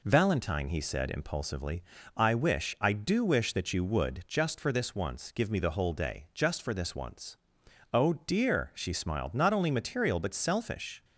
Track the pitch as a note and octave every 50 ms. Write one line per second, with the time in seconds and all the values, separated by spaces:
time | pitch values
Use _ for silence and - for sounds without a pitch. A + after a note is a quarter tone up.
0 | _ G#2 G#2 D3+ F#3 G3 F3+ B2+ - - E2 D2 C#2 C#2+ E2 D#2 C#2+ - - C2+
1 | C2+ C2+ - C#2+ - - - C#2+ D2 - - C2+ C#2 D2 D#2 F2 - - - -
2 | - - _ - A2+ A2 A2+ A#2 C#3 E3+ F#2+ - - - - _ - G#2 G#2 G#2
3 | G#2+ D#3+ G3+ A#3+ A#3+ F#3+ D3+ A#2+ A2 - - G2 F#2 - - F#2 F2+ F#2 A2 G#2
4 | D2+ A#1+ - F2+ F2+ _ - D#3 D#3 D#3 - - - D3+ A#2+ B2 A#2+ - - G#2
5 | F2+ C#2+ A#1+ - - - _ - A2+ G2+ G#2+ F#2+ E2 E2 D#2 G2 F#2 F2 D#2+ -
6 | D#2+ B1+ - - - - _ - D3 E3 F3 - - C3 A2 F#2 F2 - - C#2
7 | C2 A#1+ - - - - - _ _ _ _ _ _ - - - - _ - A#2
8 | C3+ E3+ E3 - - - F3+ G3+ B3+ C4 E3+ F2 C2 - _ - - - F2 -
9 | - E2+ D2+ C#2+ B1+ C#2+ E2+ B2+ D#3+ G3 G#3+ G3+ F3+ D#3+ C#3 A#2 - - - B3
10 | A#3+ D#3+ F#2+ F2 F#2 G2+ - - - D#3+ F3+ A3+ A#3 - - - - - - -
11 | _ _ _